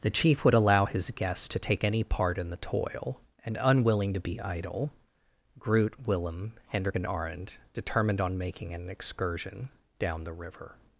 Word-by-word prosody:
The - - +1
chief 155 -4 +4
would 125 - +7
allow 100 -3 +7
his 95 -2 0
guests - - 0
to - - 0
take - - 0
any 110 +1 +2
part 90 -4 0
in 90 -2 -4
the 85 - -7
toil, - - -4 0.2
and 110 -1 -4
unwilling 115 -7 +4
to 95 - -2
be 85 -1 -6
idle, 105 - -5 0.7
Groot 110 +4 +1
Willem, 90 +2 -2
Hendrik, 100 -1 -1
and 90 - -1
Arend 90 +1 -5 0.2
determined 105 -3 0
on 95 0 0
making 90 -1 -7
an 90 +2 -9
excursion 95 +6 -3 0.3
down 80 -1 -3
the 85 - -8
river. 85 +2 -13
95 Hz, 170 wpm, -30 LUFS, 90-110 Hz, 0.7 s, would